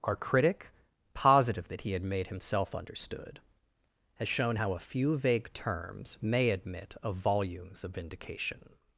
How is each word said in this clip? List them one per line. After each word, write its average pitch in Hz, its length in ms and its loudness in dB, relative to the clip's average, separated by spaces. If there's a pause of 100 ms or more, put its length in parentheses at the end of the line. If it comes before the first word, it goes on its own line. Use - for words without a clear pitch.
Our 104 120 0
critic, - 560 2 (420)
positive 120 540 6
that - 140 -10
he 104 100 -4
had 92 120 -2
made 95 240 -2
himself 95 460 0
understood, - 680 -8 (760)
has 117 120 -4
shown 117 300 0
how 107 180 0
a 85 60 -2
few 143 380 0
vague 123 360 2
terms 92 680 -6
may 117 300 4
admit 92 520 -6
of 101 140 -2
volumes 92 680 -2
of 90 80 -8
vindication. - 800 -8 (260)